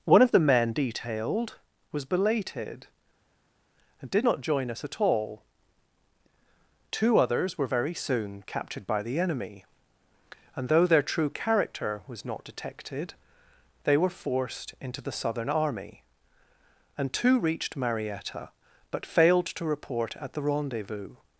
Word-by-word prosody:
One - - +10
of 250 - +5
the - - +8
men 125 -7 +5
detailed 120 - -2 0.3
was 145 -2 -4
belated, 200 - -1 1.1
and - - -12
did 215 +5 +3
not 240 - +3
join 135 -2 0
us 115 - -7
at - - -8
all. 110 - +1 1.5
Two 225 +1 +4
others 185 -1 +2
were 140 -5 -1
very 130 +6 0
soon 105 - -3
captured 100 - -6
by 105 +1 0
the 125 +9 -3
enemy; 120 - -3 0.9
and 130 -1 -5
though 165 +3 +6
their 160 -3 +7
true 150 +1 0
character 120 - -1
was - - -10
not - - -7
detected, - - -8 0.7
they 145 0 +5
were 185 +3 +3
forced 130 -8 -4
into 125 -2 -7
the - - -6
Southern 115 +3 -3
army, 145 - -2 0.9
and 135 -2 -2
two 255 +1 +5
reached 160 -6 -1
Marietta, 110 -6 -4 0.4
but - - -4
failed 175 +1 +6
to 170 - -5
report 130 -7 -3
at - - -8
the 150 - -4
rendezvous. 120 -9 -3
140 Hz, 135 wpm, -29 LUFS, 115-170 Hz, 1.5 s, One